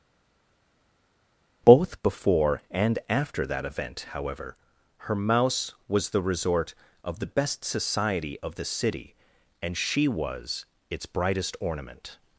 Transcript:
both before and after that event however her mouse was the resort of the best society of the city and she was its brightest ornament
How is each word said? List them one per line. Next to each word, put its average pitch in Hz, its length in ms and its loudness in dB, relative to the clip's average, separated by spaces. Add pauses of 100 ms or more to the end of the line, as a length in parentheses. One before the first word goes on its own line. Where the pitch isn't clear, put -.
(1600)
both 135 380 8
before 78 580 2 (100)
and 107 280 0 (100)
after 113 380 -2
that 67 180 -4
event - 460 -8
however 67 480 -8 (500)
her 110 60 2
mouse 117 580 2 (160)
was 101 220 0
the 101 100 2
resort 87 540 0 (280)
of 87 180 -6
the 90 120 -4
best - 320 -2
society 101 760 -2
of 82 160 -8
the - 100 -6
city - 480 -4 (480)
and 87 120 -4
she - 320 0
was 65 600 -4 (240)
its - 160 -8
brightest 92 540 -2
ornament 69 580 -8 (200)